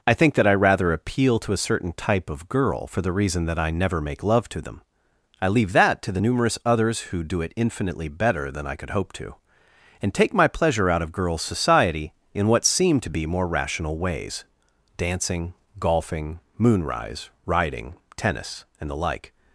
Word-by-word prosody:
I 120 - +7
think 155 0 +5
that 105 - +4
I 100 - +7
rather 95 -3 +4
appeal 120 - +1
to - - -4
a - - -1
certain 90 -1 -2
type 95 -2 -2
of 80 +3 -11
girl 135 -4 0
for - - -5
the 95 - -2
reason 90 -3 0
that 85 0 -3
I 80 0 0
never 85 0 -1
make 75 +1 -8
love 110 0 +2
to - - -7
them; - - -15 0.6
I 95 - +1
leave 105 -2 +2
that - - +5
to - - -5
the 95 - -2
numerous 120 +2 +1
others 115 -1 +2
who 85 -3 -6
do 85 +3 -4
it 80 - -6
infinitely 95 -8 -3
better 75 -1 -1
than 75 +1 -9
I 70 0 -6
could - - -13
hope - - -4
to, - - -12 0.7
and - - -1
take - - +2
my - - +7
pleasure 115 - +1
out 85 0 +2
of 85 -1 -6
girls' 85 -3 -3
society 85 - +3 0.2
in 100 0 0
what 115 +1 +4
seem 180 -7 +5
to 85 - -9
be 80 0 -3
more 90 +3 -2
rational 80 -1 -3
ways 85 -2 -5 0.5
dancing, 90 0 -3 0.2
golfing, 80 -2 -2 0.2
moonrise, 105 - 0 0.2
riding, - - -1 0.2
tennis, - - -4
and 75 - -9
the 70 - -7
like. 75 - -5
90 Hz, 195 wpm, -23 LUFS, 80-110 Hz, 0.7 s, I